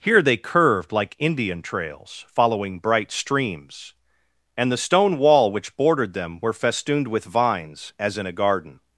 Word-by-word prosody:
Here 215 -1 +6
they 135 -5 +4
curved 170 +8 +2
like 105 -2 -2
Indian 125 - -2
trails - - -9
following 100 -6 0
bright 110 0 0
streams, 100 - -4 0.6
and 125 +1 +1
the - - +1
stone 180 +5 +3
wall 145 -6 +6
which 105 0 -8
bordered 135 - +1
them 85 -3 -8
were 115 +4 -2
festooned 140 +4 -1
with 110 0 -3
vines 95 -11 -2
as 105 0 -3
in 105 - -5
a 90 - -6
garden. 100 +1 -2
115 Hz, 160 wpm, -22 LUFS, 100-140 Hz, 0.6 s, Here